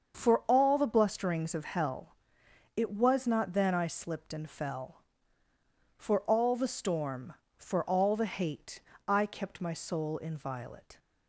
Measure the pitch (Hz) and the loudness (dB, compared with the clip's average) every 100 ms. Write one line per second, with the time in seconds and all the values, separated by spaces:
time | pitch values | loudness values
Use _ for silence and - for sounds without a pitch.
0 | _ - 240 233 - 254 269 277 269 226 | _ -2 2 2 4 4 6 4 4 4
1 | 208 - 185 165 160 160 - 180 147 131 | 4 0 -2 -2 -2 -6 -4 -2 -2 -4
2 | - _ _ _ _ _ _ - 226 202 | -12 _ _ _ _ _ _ -4 -2 2
3 | 247 262 240 226 196 185 190 180 170 - | 4 4 2 0 2 2 2 2 -2 -6
4 | - 160 _ 156 156 - 143 131 131 - | -8 -8 _ -10 -10 -6 -6 -6 -10 -16
5 | _ _ _ _ _ _ _ _ _ _ | _ _ _ _ _ _ _ _ _ _
6 | - 208 - 220 240 247 - - 202 165 | 0 0 2 2 2 0 -2 -2 -2 -2
7 | 147 127 127 - _ _ - 185 - 185 | -2 -6 -10 -16 _ _ -4 -2 0 2
8 | 196 214 214 - 170 143 - - _ - | 2 2 -2 -2 -4 -4 -12 -18 _ -14
9 | - 202 208 - 196 - 170 160 - 165 | 0 0 0 -4 -10 -6 -6 -6 -4 -4
10 | 156 156 160 151 139 127 120 - _ - | -2 -4 -6 -8 -8 -8 -10 -14 _ -20
11 | _ _ | _ _